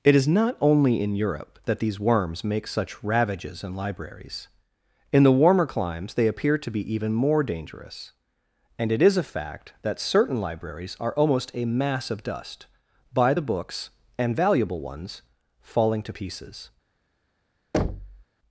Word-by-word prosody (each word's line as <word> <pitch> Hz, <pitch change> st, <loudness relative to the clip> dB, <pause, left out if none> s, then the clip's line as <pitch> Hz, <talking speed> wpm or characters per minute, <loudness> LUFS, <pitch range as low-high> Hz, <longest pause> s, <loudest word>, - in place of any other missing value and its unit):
It 145 Hz, 0 st, +8 dB
is 140 Hz, 0 st, +5 dB
not 220 Hz, +10 st, +3 dB
only 145 Hz, -5 st, +5 dB
in 105 Hz, 0 st, -1 dB
Europe 100 Hz, -7 st, -4 dB
that -, -, 0 dB
these 110 Hz, -3 st, -3 dB
worms 100 Hz, -6 st, +1 dB
make 105 Hz, 0 st, -2 dB
such -, -, -5 dB
ravages 105 Hz, -4 st, -1 dB
in 95 Hz, -2 st, -8 dB
libraries. 100 Hz, 0 st, -8 dB, 0.7 s
In 140 Hz, -, +8 dB
the 135 Hz, -1 st, +8 dB
warmer 175 Hz, +3 st, +6 dB
climes 90 Hz, -4 st, -5 dB
they 120 Hz, -, +3 dB
appear 145 Hz, +7 st, +1 dB
to 145 Hz, -6 st, -8 dB
be 110 Hz, 0 st, -4 dB
even 110 Hz, 0 st, -2 dB
more 145 Hz, +6 st, +3 dB
dangerous. 80 Hz, -, -9 dB, 0.7 s
And 115 Hz, -1 st, -1 dB
it 110 Hz, -, +1 dB
is 195 Hz, -, +8 dB
a 185 Hz, -, -1 dB
fact -, -, -9 dB
that -, -, -3 dB
certain -, -, +2 dB
libraries 90 Hz, +1 st, -8 dB
are 115 Hz, 0 st, -3 dB
almost 145 Hz, -4 st, +2 dB
a 120 Hz, 0 st, -3 dB
mass 130 Hz, +2 st, -1 dB
of 110 Hz, -2 st, -6 dB
dust, -, -, -9 dB, 0.5 s
by -, -, +4 dB
the -, -, 0 dB
books -, -, -5 dB, 0.3 s
(and 120 Hz, -2 st, -1 dB
valuable -, -, +2 dB
ones) -, -, -11 dB, 0.4 s
falling 110 Hz, -, 0 dB
to -, -, -10 dB
pieces. 95 Hz, -4 st, -11 dB
115 Hz, 155 wpm, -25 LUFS, 105-140 Hz, 0.7 s, It